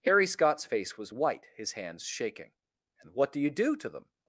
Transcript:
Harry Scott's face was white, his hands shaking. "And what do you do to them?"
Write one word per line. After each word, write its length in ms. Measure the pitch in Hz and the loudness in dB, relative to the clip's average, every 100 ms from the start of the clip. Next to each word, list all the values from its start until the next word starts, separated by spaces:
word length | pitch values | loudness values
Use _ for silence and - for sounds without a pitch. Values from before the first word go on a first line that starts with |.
Harry 220 | 175 202 | 6 4
Scott's 400 | 185 - 156 147 | 4 4 4 4
face 320 | - 110 90 - | -2 -2 -2 -8
was 160 | 101 | -10
white, 380 | 110 151 92 - - | -2 0 -2 -10 -10
his 180 | 107 | -8
hands 300 | 110 90 85 | -8 -10 -10
shaking. 480 | - - 117 - 69 _ _ _ _ _ | -10 -4 -6 -6 -18 _ _ _ _ _
"And 120 | - | -10
what 200 | 92 139 | 0 0
do 60 | 143 | 2
you 100 | 143 | -2
do 260 | 143 240 156 | 0 0 0
to 140 | 117 | -6
them?" 160 | 73 _ _ | -10 _ _